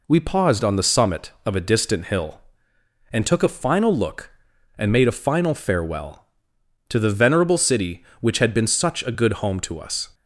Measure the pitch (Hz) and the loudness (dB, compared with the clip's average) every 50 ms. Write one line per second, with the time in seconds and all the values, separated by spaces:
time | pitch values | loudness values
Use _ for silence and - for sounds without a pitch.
0 | _ - 147 170 160 - - 190 190 165 117 101 117 104 101 95 87 - - 135 | _ 2 2 2 2 2 0 2 4 4 2 2 2 0 0 0 0 2 2 2
1 | 117 101 85 78 - - - _ _ 110 98 95 85 87 110 107 - - 110 85 | 2 2 0 -6 -10 -16 -20 _ _ -4 -4 -4 2 2 2 2 2 -2 -4 -4
2 | 85 - 104 92 80 78 - - _ - _ _ _ _ _ _ _ _ _ _ | -2 -4 -4 -4 -4 -6 -12 -18 _ -20 _ _ _ _ _ _ _ _ _ _
3 | _ _ - 131 123 - 170 170 190 165 - - - 131 156 196 226 233 190 123 | _ _ -4 -4 0 0 0 2 0 -2 -2 -2 -2 0 0 2 2 0 0 0
4 | 92 76 - - - - _ _ _ _ _ _ _ _ _ - 107 104 110 123 | -2 -4 -6 -12 -20 -20 _ _ _ _ _ _ _ _ _ -4 -2 0 2 4
5 | 131 117 - - - 139 143 170 175 165 - - - - 95 87 82 82 80 76 | 2 2 0 -2 -4 -2 -2 0 0 -2 -4 -4 -2 -2 -2 -2 -2 -4 -6 -6
6 | 73 71 - - _ _ _ _ _ _ _ _ _ _ _ _ _ _ - 117 | -8 -10 -16 -20 _ _ _ _ _ _ _ _ _ _ _ _ _ _ -2 0
7 | 110 107 101 98 117 127 151 170 180 170 180 165 - - 131 110 95 87 87 - | 0 0 4 4 4 6 6 4 4 4 2 0 2 0 0 0 0 -4 -8 -12
8 | _ - - _ - 117 107 - 120 113 101 117 113 110 - - - 165 - - | _ -20 -14 _ -2 0 2 2 0 2 2 0 0 0 0 0 -2 -2 -2 -4
9 | - 127 110 104 117 110 110 - - 101 95 92 - - 85 78 78 - - - | -6 -6 -2 0 0 0 0 0 -2 -2 -2 -4 -6 -8 -10 -12 -10 -8 -8 -8
10 | - - _ _ _ | -8 -10 _ _ _